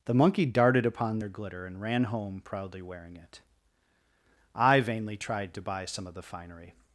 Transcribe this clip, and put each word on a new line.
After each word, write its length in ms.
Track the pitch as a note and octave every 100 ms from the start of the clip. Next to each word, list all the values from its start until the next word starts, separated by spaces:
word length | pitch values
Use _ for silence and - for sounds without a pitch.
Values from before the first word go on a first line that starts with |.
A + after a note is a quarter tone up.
The 80 | -
monkey 320 | B2 E3+ G3
darted 400 | D3+ A2+ A#2+ B2+
upon 340 | A#2 - A2+ A2
their 120 | G#2
glitter 380 | F#2+ G2+ F2+ F#2
and 160 | F#2
ran 220 | A2 A#2+
home 360 | A#2 A2+ G2+ F#2+
proudly 380 | - G2+ F#2+ F#2
wearing 340 | F2+ F2+ E2+ F2
it. 240 | E2 - _ _ _ _ _ _ _ _ _ _ _
I 260 | - B2+ C3+
vainly 360 | A#2 A2+ G#2+ G#2
tried 380 | - G#2+ G2
to 80 | F#2
buy 260 | F#2+ F#2+ F#2
some 200 | - F#2
of 80 |
the 80 | F2
finery. 540 | - F2 F2 E2+ F2 _ _